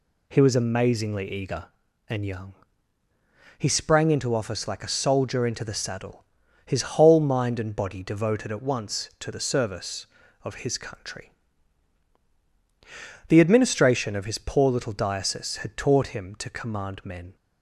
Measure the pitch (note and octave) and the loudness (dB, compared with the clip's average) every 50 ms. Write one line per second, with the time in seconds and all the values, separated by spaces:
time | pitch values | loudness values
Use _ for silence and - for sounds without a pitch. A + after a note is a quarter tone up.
0 | _ _ _ _ _ _ - C#3+ C#3 C3+ A#2 B2+ A#2+ A#2 A#2 A#2+ B2 B2 A#2+ G#2+ | _ _ _ _ _ _ 4 6 6 6 6 4 0 2 2 2 2 2 2 0
1 | A2 G#2+ G#2 G2+ G2 G2+ G2 G2 F#2+ - F#2+ E2 - _ _ _ _ _ _ _ | -2 -4 -4 -4 -6 -6 -8 -8 -8 -8 -8 -10 -10 _ _ _ _ _ _ _
2 | _ _ A#2+ G#2 G2+ G2 F#2 F2+ G2 G2 F#2+ _ _ _ _ _ _ _ _ _ | _ _ -6 -4 -4 -6 -6 -8 -12 -16 -18 _ _ _ _ _ _ _ _ _
3 | _ _ _ _ _ _ _ _ _ - _ _ - D3 - - - - D#3 D#3 | _ _ _ _ _ _ _ _ _ -20 _ _ -2 -2 -2 -2 2 2 4 4
4 | D#3 D#3+ D3+ C3+ A#2+ B2 A#2 A2 G#2+ - A2 - - - G2 - - G2 - - | 4 4 2 0 0 -2 -2 -2 -2 -4 -8 -6 -6 -8 -8 -8 -8 -8 -6 -2
5 | - C#3+ C3+ C#3 C3+ A#2 - B2+ A#2+ A#2+ A2+ - A#2 A2 G2+ - - - F#2 F#2+ | 0 2 2 2 2 0 0 -2 -2 -2 -4 -6 -8 -8 -8 -8 -8 -8 -8 -10
6 | G2 - - - _ _ _ _ _ _ _ _ _ - D3 A#2+ - - - - | -12 -14 -16 -18 _ _ _ _ _ _ _ _ _ -4 -2 -2 -2 -4 4 8
7 | D#3 D#3+ E3 D#3+ D3+ C#3+ C3 B2+ B2 A#2+ A#2+ A#2 A2 A2 G#2 - G2+ F#2 F#2 F#2 | 8 10 10 8 4 2 0 0 0 -2 -2 -4 -4 -6 -4 -4 -4 -4 -6 -10
8 | F#2 - G#2+ G2+ A2+ A2 A2 G#2 - G#2+ G#2+ G2+ C3 C3+ C#3 A#2+ G#2 F#2+ - - | -8 -8 -4 -2 -2 -2 -2 -2 -4 -8 -10 -6 -4 -4 -4 -4 -4 -6 -8 -8
9 | - - _ _ - - - G2+ - - - C#3+ B2 G2+ F#2 E2+ - - - - | -8 -10 _ _ -14 -12 -8 -8 -6 -2 0 0 0 0 -4 -10 -10 -12 -12 -12
10 | - _ _ _ _ _ _ _ _ A2+ - - - B2 - - - - - _ | -14 _ _ _ _ _ _ _ _ -12 -12 -8 -8 -8 -8 -8 -10 -14 -16 _
11 | _ - - - - _ _ _ _ _ _ _ _ _ _ _ _ _ _ _ | _ -16 -16 -16 -18 _ _ _ _ _ _ _ _ _ _ _ _ _ _ _
12 | _ _ _ _ _ _ _ _ _ _ _ _ _ _ _ _ _ - - - | _ _ _ _ _ _ _ _ _ _ _ _ _ _ _ _ _ -20 -18 -18
13 | - - - - - - D#3+ E3 E3+ D#3+ G#3+ B3+ C4 - - - D3+ B2+ B2 - | -18 -18 -20 -20 0 6 8 8 8 8 8 6 6 4 2 4 4 4 4 2
14 | - A2 G2+ G2+ F#2+ A2 G#2+ - _ - - C#3+ C#3 C3+ B2 B2 - A#2+ G#2 - | -2 -4 -6 -6 -6 -6 -10 -8 _ 0 2 2 4 4 2 -2 -4 -6 -6 -4
15 | A2+ G2 G2 F#2+ F#2+ - - - - - - - - - _ - - C#3+ C#3 C#3 | -2 -2 -2 -2 -4 -6 -6 -6 -8 -10 -10 -8 -10 -10 _ -2 2 4 4 4
16 | B2+ - - A2 F#2 F#2 G#2+ _ - - - - - A#2 G#2+ G#2 G2 G2 F#2+ F2+ | 2 0 -8 -10 -10 -10 -14 _ -14 -12 -10 -8 -8 -6 -6 -6 -6 -6 -8 -10
17 | _ G2+ F2+ F2 E2+ F2+ F#2 _ _ _ _ _ | _ -12 -12 -12 -14 -16 -20 _ _ _ _ _